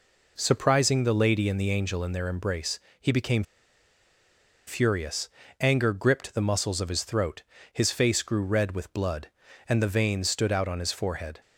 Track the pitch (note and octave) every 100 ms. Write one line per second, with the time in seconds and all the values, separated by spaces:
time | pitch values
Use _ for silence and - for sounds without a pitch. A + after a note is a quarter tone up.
0 | _ _ _ - - A#2 C#3 C3+ C3 C3+
1 | A#2+ G#2+ A2 G#2+ G2+ G2 G2 G2+ F#2+ F#2
2 | F2 F2+ F2+ F2+ G2 F2 - - _ _
3 | - B2 - A#2 G2 _ _ _ _ _
4 | _ _ _ _ _ _ - - A#2+ F#2+
5 | D2+ - - - - _ C3 C3+ A#2 G2
6 | B2 C3+ - - G#2 G2+ - F#2 F2 F2
7 | - A2+ F2 - _ - - - A2 -
8 | B2 G#2+ - G#2+ F#2+ G#2+ G2+ F#2 - G2+
9 | F#2+ D#2 - _ - - - A#2 G#2+ G#2+
10 | A2 G2 F#2 - A2 G2 F#2 F2 F2 -
11 | G2 E2+ D#2+ D#2 _